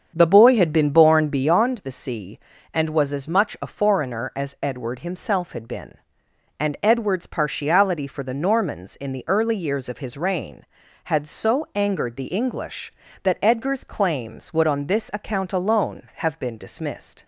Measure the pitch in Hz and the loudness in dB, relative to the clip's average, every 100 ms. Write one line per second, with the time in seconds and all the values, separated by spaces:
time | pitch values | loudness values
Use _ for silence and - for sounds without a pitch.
0 | _ 165 165 202 240 240 165 156 147 151 | _ 2 8 10 8 8 4 4 4 6
1 | 156 156 151 139 139 180 247 247 135 - | 8 6 2 0 2 2 2 -2 -6 -6
2 | - 117 95 110 _ - _ 165 160 156 | -4 -6 -8 -14 _ -20 _ -2 0 0
3 | 143 143 139 180 214 - 175 - 208 190 | 0 -2 0 0 0 -4 -10 -2 0 2
4 | 131 117 127 - 139 - 147 127 117 131 | -2 -4 -6 -6 -6 -4 -6 -4 -6 -6
5 | 170 180 - 196 180 - 113 107 76 - | -6 -6 -2 -2 -2 -10 -8 -10 -10 -18
6 | _ _ _ _ _ _ 151 143 208 233 | _ _ _ _ _ _ -4 0 2 2
7 | 208 185 - - 147 - 143 175 196 160 | 0 -2 -4 -2 -2 -2 0 2 2 0
8 | 139 - 131 135 175 226 185 87 90 - | -4 -6 -6 -2 0 0 -2 -6 -10 -8
9 | 139 131 - 202 226 220 160 139 123 120 | -6 -6 -2 0 0 -2 -2 -2 -4 -6
10 | 131 135 180 175 85 57 _ _ _ _ | -8 -4 -4 -4 -6 -14 _ _ _ _
11 | - 156 151 - 220 262 320 208 202 180 | -2 -2 -2 -2 0 0 -2 -2 -2 -2
12 | 123 120 131 190 254 160 82 - - _ | -4 -4 -4 -2 -2 -4 -8 -10 -12 _
13 | - - 190 - 208 233 269 269 - - | -20 -4 -2 2 2 2 -2 -4 -6 -2
14 | 190 143 113 73 - 156 160 143 143 214 | 0 0 -6 -10 -4 0 2 0 0 -2
15 | - - - 208 185 185 185 220 127 - | -2 -8 -4 -4 -2 -2 0 0 0 -6
16 | - - 165 147 123 113 98 - 156 117 | -16 -4 -4 -2 -6 -6 -8 -4 -4 -6
17 | - - | -10 -12